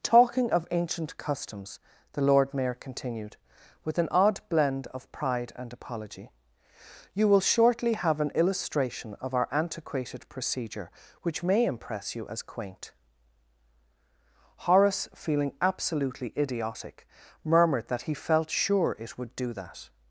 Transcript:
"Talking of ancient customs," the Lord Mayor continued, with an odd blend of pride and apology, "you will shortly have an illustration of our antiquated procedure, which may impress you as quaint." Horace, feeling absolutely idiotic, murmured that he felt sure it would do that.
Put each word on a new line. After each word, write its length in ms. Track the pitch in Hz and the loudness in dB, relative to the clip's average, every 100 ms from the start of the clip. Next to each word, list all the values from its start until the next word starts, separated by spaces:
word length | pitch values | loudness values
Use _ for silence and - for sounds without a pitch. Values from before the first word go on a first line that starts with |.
"Talking 480 | - 233 240 - 247 | 8 6 6 2 0
of 160 | 170 160 | 0 0
ancient 440 | 170 175 - 156 - | -2 -2 -4 -6 -6
customs," 640 | - 143 - 101 98 - _ _ _ | -6 -4 -6 -12 -12 -16 _ _ _
the 80 | - | 0
Lord 340 | 139 139 135 | 4 6 4
Mayor 180 | 139 127 | 0 -2
continued, 640 | 123 135 123 127 113 107 - _ _ - _ | -4 -10 -8 -6 -6 -8 -12 _ _ -20 _
with 140 | - 156 | -4 -2
an 100 | 165 | 2
odd 320 | 180 202 202 _ | 4 4 2 _
blend 380 | 160 143 135 131 | 2 2 0 -6
of 240 | 131 - | -12 -12
pride 420 | - 139 123 123 | -4 -2 -2 -4
and 160 | - 120 | -8 -12
apology, 600 | 120 - 113 107 - 110 _ _ _ _ - - - - | -12 -8 -8 -8 -12 -16 _ _ _ _ -20 -20 -20 -10
"you 140 | 196 214 | 0 6
will 120 | 196 | 6
shortly 540 | - - 233 233 233 | 4 6 4 4 -2
have 260 | 220 170 151 | 2 0 2
an 120 | 151 | 2
illustration 840 | - 175 190 - 151 127 - 113 - | 4 2 2 -2 0 0 -4 -10 -8
of 140 | 127 | -2
our 120 | 127 - | 0 0
antiquated 760 | 139 170 - - 131 123 - - | 0 -2 -6 -6 -6 -6 -10 -12
procedure, 640 | - - - 113 107 87 - - _ | -8 -6 -4 -6 -8 -10 -12 -20 _
which 220 | 175 - | -6 -2
may 220 | 175 208 | 0 2
impress 500 | 220 120 - 107 - | 2 -2 -6 -8 -6
you 120 | 117 - | -8 -6
as 120 | 120 | -8
quaint." 520 | - - 101 92 - _ _ _ _ _ _ _ _ _ _ _ _ _ _ _ _ _ | -8 -8 -8 -10 -18 _ _ _ _ _ _ _ _ _ _ _ _ _ _ _ _ _
Horace, 500 | - 185 202 - - | 4 6 6 2 -8
feeling 420 | - - 147 143 - | -8 -2 0 0 0
absolutely 720 | 185 - - 151 139 - 120 | -2 -2 -4 -2 -2 -4 -6
idiotic, 720 | 139 139 120 113 - - - _ - - _ | -2 -2 -2 -4 -6 -14 -16 _ -20 -20 _
murmured 440 | 156 165 170 131 - | 2 4 4 2 -2
that 140 | 120 | -4
he 120 | - | -4
felt 340 | 147 - 160 160 | -6 2 0 2
sure 460 | - - 202 151 107 | -4 0 2 2 -2
it 220 | 110 - | -8 -8
would 160 | 120 | -10
do 180 | - 123 | -4 -4
that. 380 | 107 90 - - _ _ | -4 -10 -14 -20 _ _